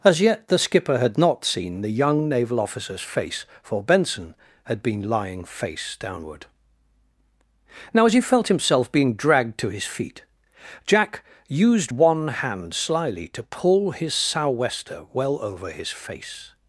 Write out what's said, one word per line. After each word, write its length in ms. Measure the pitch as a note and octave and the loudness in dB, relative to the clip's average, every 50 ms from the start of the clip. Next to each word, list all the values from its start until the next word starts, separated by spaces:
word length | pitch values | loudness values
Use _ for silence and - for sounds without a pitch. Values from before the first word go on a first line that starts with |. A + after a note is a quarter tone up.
| - | 8
As 160 | G3+ E3+ D#3 | 6 6 6
yet 280 | G3 A3+ G#3+ - _ | 4 2 2 0 _
the 100 | _ F#3 | _ 0
skipper 400 | F3 - - - F3+ - - C#3 | 0 2 2 2 2 2 2 0
had 220 | A#2 B2 A#2 G2+ D3+ | 2 2 2 4 4
not 260 | E3+ E3+ C3 - - | 4 4 2 0 -4
seen 360 | - - G#2+ F2+ F2+ F2 F#2+ | -4 -4 -4 -4 -6 -6 -6
the 100 | G#2 G#2+ | -4 -4
young 360 | A2 A#2 C#3 D3 D3+ D3+ D#3 | 0 0 2 2 2 2 0
naval 320 | D3+ C#3 A#2+ A#2+ A2+ B2 A#2 | 0 0 0 0 0 0 -2
officer's 440 | G#2+ - - - - - F#2 F2 - | -2 -2 -6 -10 -10 -10 -10 -12 -12
face, 420 | - - C3 F2+ - - - - _ - - | -6 -4 -4 -4 -4 -8 -10 -12 _ -20 -20
for 220 | _ - A2+ G#2 G2 | _ -6 -6 -4 2
Benson 500 | - F3 G3 E3+ - - - F2 D#2+ - _ _ _ _ _ _ | 4 4 4 4 0 -4 -8 -10 -14 -16 _ _ _ _ _ _
had 180 | - A#2 G2+ | -6 -6 -2
been 260 | - A#2+ G#2+ G#2 G2 | -2 -2 -2 -2 -2
lying 380 | G#2+ A2+ A2 G2+ F#2+ F#2 F#2 F2 | -2 -2 -2 -2 -4 -8 -10 -12
face 500 | - - - - F2+ D#2+ - - - - _ | -12 -8 -8 -8 -6 -6 -10 -10 -12 -12 _
downward. 460 | - G2 F#2 E2+ D#2+ D#2 D2+ D2+ - _ _ _ _ _ _ _ _ _ _ _ _ _ _ _ _ _ _ _ _ _ _ _ _ _ - - - - - | -10 -10 -10 -10 -12 -12 -14 -16 -18 _ _ _ _ _ _ _ _ _ _ _ _ _ _ _ _ _ _ _ _ _ _ _ _ _ -20 -20 -18 0 2
Now, 120 | A3+ A3+ | 4 4
as 80 | A#3 G3+ | 6 6
he 80 | B3+ | 4
felt 260 | - - - - - | 4 4 2 2 4
himself 420 | - G3 D#3 - - D3+ B2+ B2 - | 2 2 2 4 2 2 2 2 0
being 260 | - D3 C#3 B2+ A2 | 0 0 0 0 0
dragged 420 | G2+ - D3+ D#3 C3+ A#2+ A#2 G#2+ | 0 2 4 4 4 2 0 -4
to 120 | - - G#2 | -6 -6 -6
his 160 | F#2 G2 - | -4 -6 -8
feet. 380 | - - - A#2 - _ - - _ _ _ _ _ _ _ - - - - _ | -8 -6 -8 -8 -10 _ -20 -20 _ _ _ _ _ _ _ -20 -20 -20 -14 _
Jack 380 | - - G#3+ G#3+ - - - _ _ - _ _ _ | 2 2 2 2 0 -6 -18 _ _ -20 _ _ _
used 420 | C#3 D3 G#3 A#3+ A#3 G#3+ D#3 - | 2 4 4 6 6 4 0 -2
one 380 | A#2+ B2 D#3+ E3 D#3+ D#3 D#3 | 2 4 6 6 6 2 -2
hand 480 | D3 - - - C3 G2+ F#2 F2 E2+ - | -4 -4 -4 -4 -4 -4 -6 -8 -8 -6
slyly 520 | - - - D#3+ E3 E3 C#3 G2+ E2+ E2+ - | -6 -2 -2 -2 -2 -2 -2 -4 -6 -10 -10
to 140 | - - | -10 -12
pull 520 | A#2 _ - - - F3+ F#3+ G3 G3+ F#3 | -12 _ -10 0 2 4 4 4 2 -2
his 200 | - - E3 D#3 | -4 -4 -6 -4
sou'wester 960 | - - - - - E3 D3+ C#3+ B2+ A#2 B2 A#2 - - - - - - - _ | -2 -2 -2 -2 -2 0 0 0 0 0 -2 -2 -2 -6 -10 -12 -14 -14 -16 _
well 260 | - B2+ C3+ C3+ C#3+ - | -4 -2 -2 0 -2 -2
over 300 | - G#2 F#2+ E2+ F#2+ F2 | -4 -8 -8 -8 -10 -10
his 200 | D#2 D#2+ E2+ - | -10 -8 -10 -10
face. 640 | - - - - F2+ C#2+ - - - - - - _ _ _ | -10 -10 -12 -14 -14 -14 -14 -16 -16 -16 -18 -20 _ _ _